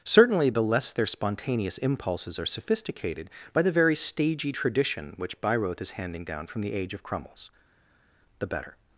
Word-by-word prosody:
Certainly 200 - +8
the 115 -1 +1
less 110 +1 +2
their 115 - +1
spontaneous 105 0 -1
impulses 130 -10 -3
are - - -4
sophisticated 220 0 -2 0.2
by 160 - +4
the 190 +1 +3
very 165 -2 +6
stagey 150 -2 +1
tradition 130 - 0
which 90 -1 -7
Bayreuth 105 -5 0
is 95 - -4
handing 85 -2 -8
down 80 -2 -7
from 110 - -6
the 100 0 -4
age 95 -1 -4
of 100 - -10
Crummles, - - -9 0.9
the - - -2
better. - - -7
115 Hz, 165 wpm, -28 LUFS, 95-150 Hz, 0.9 s, Certainly